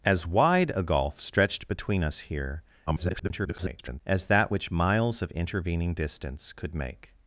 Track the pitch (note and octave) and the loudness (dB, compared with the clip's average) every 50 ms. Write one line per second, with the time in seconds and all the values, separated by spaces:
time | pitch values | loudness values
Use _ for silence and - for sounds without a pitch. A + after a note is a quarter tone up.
0 | - G2+ F#2+ F2 E2 E2+ F2 G#2 C#3 E3 F3+ F3+ F3+ - - G2 F#2 E2 E2+ C#2+ | 4 4 2 2 0 2 4 4 6 6 6 4 4 2 0 -2 0 2 2 2
1 | C2 D2 - - - - - G2+ G2 G#2 - - - - G2+ - - - G#2 F#2+ | 2 0 -4 -6 -10 -2 2 2 2 4 2 -6 -4 -6 -6 -6 -2 -2 0 0
2 | E2 D2+ D2+ - - - D#2 C#2+ C#2 C2+ C#2 D2 - _ _ _ _ D#2+ D#2 - | 0 0 -2 -4 -6 -6 -6 -4 -4 -4 -6 -8 -10 _ _ _ _ -2 -2 0
3 | E2+ F2+ - - - - - - G2+ - - - F2+ - - - - - B1+ C2 | 0 -2 -2 -2 -4 -6 -4 -2 -4 -4 -4 -6 -6 -6 -6 -8 -10 -10 -10 -8
4 | _ - F#2+ F#2 - - G#2 G2+ G#2 - G2+ F#2+ - - F2+ E2 E2+ F#2 G2+ A2 | _ 0 0 0 4 4 4 4 6 4 0 -2 -2 -2 2 2 4 4 4 4
5 | A#2 A#2+ A2+ - F#2+ - - E2 E2+ E2+ - G2 E2+ F2+ E2+ E2 E2+ F2 E2+ F2 | 2 2 0 -2 -4 -4 -2 -4 -4 -2 -2 -2 -2 0 -2 0 0 0 0 -2
6 | D#2+ D2+ - - - C#2+ C2+ C2+ - - - - - D2+ E2 D#2+ C2+ B1+ A#1+ - | -2 -4 -4 -6 -8 -8 -8 -8 -10 -12 -10 -8 -8 -6 -4 -6 -6 -6 -8 -14
7 | - - _ _ _ | -20 -20 _ _ _